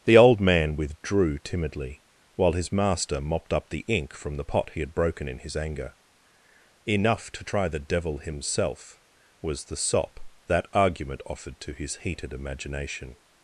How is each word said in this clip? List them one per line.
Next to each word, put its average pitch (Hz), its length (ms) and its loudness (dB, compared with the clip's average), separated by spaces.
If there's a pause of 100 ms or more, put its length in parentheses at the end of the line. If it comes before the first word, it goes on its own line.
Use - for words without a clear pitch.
The 113 120 10
old 117 240 10
man 85 340 4
withdrew 76 640 0
timidly, 73 640 -6 (300)
while 90 200 4
his 87 180 -2
master 95 500 0
mopped 80 320 -4
up 76 160 -2
the - 180 -8
ink 90 260 -2
from - 220 -8
the 71 100 -6
pot - 280 -2
he - 80 -8
had 71 140 -6
broken 82 340 -2
in 65 120 -10
his - 180 -10
anger. 76 400 -8 (880)
"Enough 104 480 0
to - 100 -14
try 98 240 -2
the 73 160 -4
devil 82 360 -2
himself," 73 800 -6 (400)
was 73 240 -6
the 73 100 -8
sop - 500 -2 (220)
that 87 240 0
argument 80 540 0
offered - 340 -12
to 76 140 -12
his 73 240 -8
heated 82 340 -8
imagination. 69 840 -10 (260)